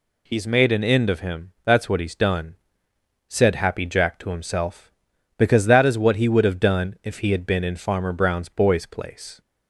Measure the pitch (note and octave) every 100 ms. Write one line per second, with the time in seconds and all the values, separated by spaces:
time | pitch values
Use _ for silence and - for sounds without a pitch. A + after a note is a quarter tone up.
0 | _ _ _ A2+ G#2 A#2+ B2+ A2 G#2+ C3
1 | A2 F2 F#2 E2 F2+ _ - A#2 - F#2
2 | E2 - G2+ F2 D#2+ F2+ _ _ _ _
3 | _ _ _ - A#2 - F#2+ F2+ F2+ F#2+
4 | E2+ _ - E2+ - F2+ F2 - _ _
5 | _ _ _ - A2 A#2 G2 B2 C3+ A2+
6 | A2 G#2+ A#2 A2+ G#2+ F#2 G#2 F#2+ F2+ -
7 | G#2+ - G#2 F#2+ F2+ F#2 F2+ F2 - F#2+
8 | F#2 F2+ F#2 F2 F2 - G2+ E2 - -
9 | - - - - _ _